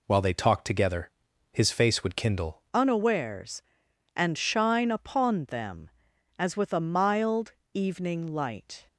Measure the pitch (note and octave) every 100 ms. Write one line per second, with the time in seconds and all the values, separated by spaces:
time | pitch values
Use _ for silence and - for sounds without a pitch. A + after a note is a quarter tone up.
0 | - G2+ F#2+ F#2 A2+ A2+ - G#2 G2 F2
1 | - _ _ _ _ - A2 - A#2+ -
2 | F#2 - A#2 F#2 D#2+ - _ A#3+ C4+ A3+
3 | A3+ G3+ A#2 G2 - - _ _ _ _
4 | _ - F3 D#3 - A3 A3 A#3 A#3+ G#3+
5 | - C#4 B3+ G3+ C#3 B2 G#2 E2+ D#2 _
6 | _ _ _ - F3+ G3+ G3+ F3+ E3 F3+
7 | G3+ G#3 A3 A3+ A3+ _ _ G3 F#3+ F3
8 | F3 E3+ E3 D#3 C3+ G2+ - - -